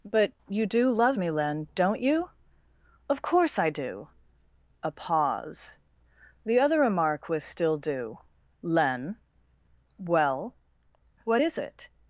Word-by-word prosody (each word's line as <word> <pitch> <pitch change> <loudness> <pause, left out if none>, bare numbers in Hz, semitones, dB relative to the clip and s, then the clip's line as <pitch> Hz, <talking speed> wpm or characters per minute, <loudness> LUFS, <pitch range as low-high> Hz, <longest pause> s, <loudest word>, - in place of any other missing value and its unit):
"But 210 0 +2 0.2
you 215 +2 0
do 235 +5 +3
love 235 +1 +3
me, 180 -3 -1
Len, 150 0 -2
don't 190 +5 +1
you?" 315 +7 +1 0.8
"Of 285 -1 0
course 345 -2 +3
I 160 - +3
do." 145 -4 -6 0.7
A - - -4
pause. - - -1 0.7
The 235 +3 +3
other 300 +3 +4
remark 170 - +1
was 160 -2 -1
still 160 -1 0
due. 135 -7 -5 0.4
"Len" 160 - 0 0.8
"Well? 165 - 0 0.7
What 230 +4 +3
is 310 +2 +1
it?" 485 - -8
190 Hz, 125 wpm, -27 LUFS, 155-245 Hz, 0.8 s, other